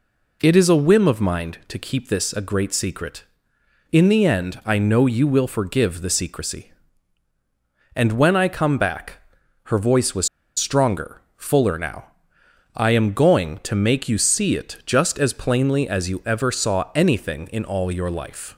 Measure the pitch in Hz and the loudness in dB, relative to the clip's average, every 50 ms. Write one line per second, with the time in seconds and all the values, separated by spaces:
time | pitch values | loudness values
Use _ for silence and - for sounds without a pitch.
0 | _ _ _ _ _ _ _ _ - 156 170 190 180 170 175 151 143 156 202 220 | _ _ _ _ _ _ _ _ 2 6 6 6 6 6 4 4 6 6 4 6
1 | 202 160 117 104 107 92 87 85 85 82 82 - _ _ - - - - - 131 | 6 4 2 2 0 0 0 -2 -6 -8 -10 -14 _ _ -12 -12 -8 -4 -6 -6
2 | - - 104 90 - - - 107 98 92 101 98 101 98 - - - 95 85 - | -2 -2 -4 -2 -2 -4 -6 -8 -6 -2 -2 -2 -2 -2 -4 -4 -4 -6 -6 -8
3 | 85 76 - - - _ _ _ _ _ _ _ _ _ _ _ _ _ - 160 | -12 -12 -12 -16 -20 _ _ _ _ _ _ _ _ _ _ _ _ _ 4 4
4 | 175 196 214 220 208 165 117 90 90 92 90 - - 110 107 104 104 104 110 117 | 6 6 4 4 4 2 2 0 -2 -6 -10 -8 -4 0 0 2 2 2 4 4
5 | 135 131 113 113 143 147 131 135 127 123 - 113 101 90 - 131 120 90 80 82 | 4 2 2 0 0 2 2 0 0 0 -4 -6 -6 -2 0 0 0 0 -2 -6
6 | 87 90 - - 92 82 - - - - - 78 - _ _ _ _ _ _ _ | -6 -4 -4 -4 -4 -6 -10 -12 -10 -10 -10 -12 -16 _ _ _ _ _ _ _
7 | _ _ _ _ _ _ _ _ _ _ _ _ _ _ _ _ _ _ - - | _ _ _ _ _ _ _ _ _ _ _ _ _ _ _ _ _ _ -2 0
8 | 120 110 107 117 143 170 190 190 185 180 185 - 160 147 143 120 107 90 78 71 | 0 0 2 4 4 4 4 2 0 0 0 -2 0 0 2 0 0 -2 -2 -8
9 | - - - - _ _ _ _ _ _ _ _ _ - 113 104 98 120 127 131 | -14 -16 -20 -20 _ _ _ _ _ _ _ _ _ -2 -2 0 2 2 2 2
10 | 120 - - 95 85 - _ _ _ _ _ - - - - 139 135 123 98 82 | 2 0 -4 -4 -4 -4 _ _ _ _ _ -8 -6 0 2 2 2 2 0 -4
11 | 73 - - - _ _ _ _ - - 147 143 123 104 82 82 85 71 52 - | -8 -12 -16 -20 _ _ _ _ -4 0 2 2 2 2 0 -2 -8 -8 -10 -12
12 | - _ _ _ _ _ _ _ _ _ _ _ _ _ _ - 113 113 117 113 | -18 _ _ _ _ _ _ _ _ _ _ _ _ _ _ -2 0 2 2 2
13 | 110 104 101 - 139 175 180 104 87 76 76 - - - 110 101 101 110 135 143 | 2 0 0 2 4 4 4 4 2 -4 -8 -12 -8 -4 -2 0 2 2 0 0
14 | - - 113 98 - - - - 208 180 110 71 - - - - _ - - 131 | -2 -4 -2 0 0 0 0 0 0 -2 -2 -4 -6 -12 -20 -16 _ 0 0 0
15 | 170 - - - 143 123 - - - 131 123 127 135 139 139 143 135 - 101 95 | 0 0 -2 -2 -2 -4 -4 -4 -2 -2 0 0 0 0 0 -2 -2 -2 -2 -4
16 | 87 90 92 - _ 113 113 110 135 127 - - - 113 98 92 - - - 147 | -2 -4 -6 -6 _ -4 -4 -2 -2 -4 -4 -2 -4 -2 -2 -2 -4 -2 0 0
17 | 180 185 131 95 - - 78 69 87 92 - 113 104 - 98 95 92 90 90 90 | 2 2 0 -2 -4 -10 -10 -10 -10 -8 -8 -8 -8 -6 -4 -4 -4 -4 -4 -4
18 | 90 87 85 82 67 - - - - - - | -4 -4 -6 -6 -10 -10 -14 -16 -18 -18 -18